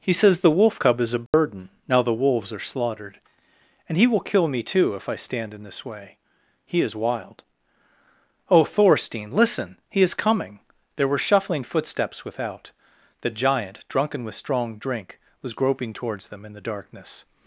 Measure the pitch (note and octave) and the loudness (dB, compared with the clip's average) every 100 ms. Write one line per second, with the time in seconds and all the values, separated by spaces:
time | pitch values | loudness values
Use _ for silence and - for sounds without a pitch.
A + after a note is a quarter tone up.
0 | - F3+ G#3 F3+ F3 D#3+ A3 - C3+ A#2+ | 2 4 6 6 4 4 2 4 2 2
1 | A#2 A#2 A#2 D#3 D#3 G2 F#2 _ - B2+ | 0 -2 2 2 2 -4 -16 _ 0 2
2 | A#2+ A2+ C3+ A#2+ G2 G#2+ - C3 A#2+ G#2+ | 2 0 0 0 -4 -10 -8 -4 -4 -6
3 | G2+ - _ _ _ _ _ _ - D#3+ | -14 -18 _ _ _ _ _ _ -4 2
4 | B3 A3 - G3+ D#3+ C3 - F#3 D3 G2 | 4 2 2 2 2 0 0 2 2 0
5 | - A2 - B2 A2 G#2 G#2 - B2 G#2+ | -6 -6 -4 -6 -6 -12 -12 -12 -12 -14
6 | G2 _ _ _ _ _ _ F3 B2+ G#2+ | -16 _ _ _ _ _ _ -2 0 0
7 | A#2 A#2 F#2+ - _ _ _ _ _ _ | -2 -2 -6 -20 _ _ _ _ _ _
8 | _ _ _ _ _ F3 D3 - G#3 C#3+ | _ _ _ _ _ 4 4 4 4 4
9 | - A2+ G#2 D3 A3+ - F#2 - _ G3 | 2 -6 -4 2 2 2 -4 -12 _ 2
10 | F3+ - G#3+ A3 G2 G#2 _ _ _ - | 2 2 0 0 -4 -12 _ _ _ -2
11 | C#3 C#3 - G3+ - D#3 B2+ E3 D3+ - | 0 0 2 2 2 -4 -2 -4 -2 -4
12 | A2+ - C3+ - A#2 G2 - _ _ _ | -4 -6 -12 -8 -8 -8 -18 _ _ _
13 | _ _ B2 A2 C3 C3 G2 G#2 _ C3 | _ _ -6 0 0 0 -4 -14 _ -2
14 | D3 C#3 A2+ - - C3 A#2 G#2+ C3+ A#2+ | -2 -4 -6 -8 -4 -2 -2 -6 -6 -6
15 | F#2+ - _ _ B2+ - C3+ C3 A#2 G#2+ | -8 -20 _ _ -12 -2 -2 -2 -6 -6
16 | A#2+ G2+ - G2+ G#2 G#2 A2+ G#2 - G#2 | -6 -6 -10 -16 -16 -10 -8 -8 -10 -18
17 | - - _ _ | -14 -16 _ _